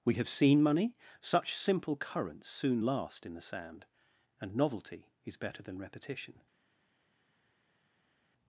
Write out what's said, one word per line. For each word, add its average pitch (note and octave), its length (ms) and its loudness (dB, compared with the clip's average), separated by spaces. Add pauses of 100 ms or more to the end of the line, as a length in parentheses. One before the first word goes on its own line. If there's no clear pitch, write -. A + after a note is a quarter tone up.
We A#2 120 4
have A2+ 120 0
seen D3 360 8
money D#3+ 340 2 (240)
such - 340 0
simple F3+ 400 0
currents - 540 -8
soon B2+ 320 0
last G#2+ 480 -4
in E2+ 80 -10
the E2 60 -12
sand; E2 460 -12 (540)
and G2 140 -8
novelty A#2+ 560 -4 (140)
is G#2 120 -12
better G#2 240 -8
than F#2+ 180 -12
repetition. - 640 -12 (2000)